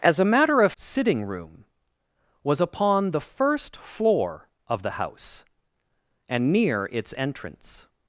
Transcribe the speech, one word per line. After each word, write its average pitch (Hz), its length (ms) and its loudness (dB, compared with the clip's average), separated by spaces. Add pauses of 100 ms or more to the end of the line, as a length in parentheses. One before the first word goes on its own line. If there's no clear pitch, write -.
As 170 160 4
a 190 60 4
matter 269 360 4
of 196 140 4
sitting 202 480 -2
room 87 400 -10 (800)
was 143 160 0
upon 196 520 2
the 156 80 -2
first - 580 -4
floor 120 720 -2 (180)
of 110 140 -2
the 101 200 -4
house - 420 -8 (840)
and 123 240 2
near 147 400 2
its 113 240 -6
entrance. - 720 -8 (220)